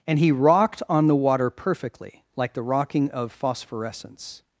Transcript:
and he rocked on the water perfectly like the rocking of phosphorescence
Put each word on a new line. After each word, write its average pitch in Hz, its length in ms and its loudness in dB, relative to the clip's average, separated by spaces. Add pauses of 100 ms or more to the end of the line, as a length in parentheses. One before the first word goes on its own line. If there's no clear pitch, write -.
and 156 120 0
he 160 120 4
rocked 156 580 4
on 156 180 4
the 151 80 6
water 131 340 2
perfectly - 720 -8 (120)
like 123 180 -4
the 123 100 -6
rocking 139 480 -2
of 120 200 -8
phosphorescence - 1080 -10 (180)